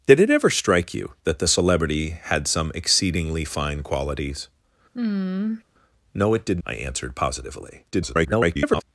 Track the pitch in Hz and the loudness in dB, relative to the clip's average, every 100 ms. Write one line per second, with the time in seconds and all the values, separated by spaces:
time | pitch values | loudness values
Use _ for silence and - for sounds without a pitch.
0 | - 139 220 294 202 - - 90 90 - | 8 6 8 4 2 0 2 2 0 -8
1 | - - - - 87 - 90 87 76 76 | -10 -6 -4 0 0 2 4 2 0 -2
2 | 80 82 - 76 73 82 78 - - - | -4 -8 -4 -2 0 -2 -4 -4 0 2
3 | 95 85 80 80 78 78 73 73 71 69 | 2 -2 -2 -4 -4 -4 -4 -4 -4 -4
4 | 71 73 71 71 - _ _ _ _ 254 | -2 -4 -6 -8 -14 _ _ _ _ -6
5 | 226 202 185 190 214 220 _ _ _ _ | -2 -2 -2 -2 -2 -4 _ _ _ _
6 | _ 98 104 113 - 87 - 57 65 64 | _ 0 2 2 0 -4 -4 -8 -8 -8
7 | 64 - 69 65 65 - - - _ 95 | -8 -4 -4 -4 -10 -14 -16 -20 _ -2
8 | 82 82 80 107 85 - - - - | 0 0 2 4 2 2 0 0 0